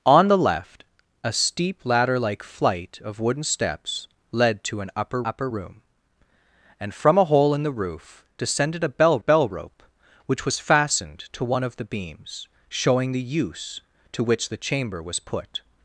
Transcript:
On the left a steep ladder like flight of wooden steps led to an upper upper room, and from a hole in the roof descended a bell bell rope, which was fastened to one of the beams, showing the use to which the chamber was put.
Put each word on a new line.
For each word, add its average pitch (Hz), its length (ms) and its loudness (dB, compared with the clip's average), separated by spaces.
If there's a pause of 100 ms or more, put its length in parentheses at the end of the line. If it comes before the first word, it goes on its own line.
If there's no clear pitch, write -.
On 160 240 8
the 202 80 6
left 90 460 -2 (400)
a 117 80 -2
steep - 540 -4
ladder 123 340 2
like 107 220 -2
flight 95 600 -2
of 107 160 -10
wooden 123 240 0
steps - 640 -4 (240)
led 113 320 2
to 101 180 -6
an 98 140 -10
upper 117 280 -4
upper 123 240 -6
room, 104 340 -10 (1000)
and 101 140 -10
from 160 240 4
a 196 60 6
hole 147 300 4
in 147 100 -2
the 151 80 -2
roof 90 540 -8 (120)
descended 160 460 -2
a 151 60 -2
bell 156 300 4
bell 151 320 4
rope, 85 340 -12 (440)
which - 200 -2
was 135 120 -4
fastened 147 760 0
to - 100 -6
one 123 180 -2
of 127 140 -6
the 120 80 -8
beams, - 640 -10 (220)
showing 131 420 0
the 127 80 -2
use 127 640 -6 (300)
to 120 120 -4
which 113 240 0
the 110 80 -8
chamber 113 460 -6
was 85 180 -6
put. - 400 -8 (240)